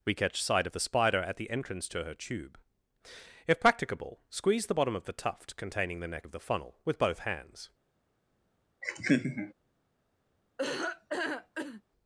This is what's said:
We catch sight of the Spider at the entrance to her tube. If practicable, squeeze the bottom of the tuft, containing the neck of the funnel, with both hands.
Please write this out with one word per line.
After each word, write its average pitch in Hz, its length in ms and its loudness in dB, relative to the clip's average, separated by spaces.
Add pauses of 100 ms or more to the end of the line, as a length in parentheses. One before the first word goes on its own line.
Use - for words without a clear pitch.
We 107 100 4
catch - 260 0
sight 92 260 4
of 90 60 -4
the - 80 -6
Spider 110 400 4
at 92 180 -2
the 110 140 -6
entrance 110 380 -4
to 85 160 -4
her 80 100 -8
tube. 78 420 -8 (880)
If 165 120 6
practicable, - 680 0
squeeze 214 380 2
the 196 80 0
bottom 131 200 4
of 90 100 -4
the 98 80 -8
tuft, - 440 -6
containing 92 420 -2
the 85 80 -4
neck 82 220 -6
of 78 60 -14
the 87 80 -10
funnel, 78 440 -2
with - 160 0
both 90 200 4
hands. - 500 -6 (4000)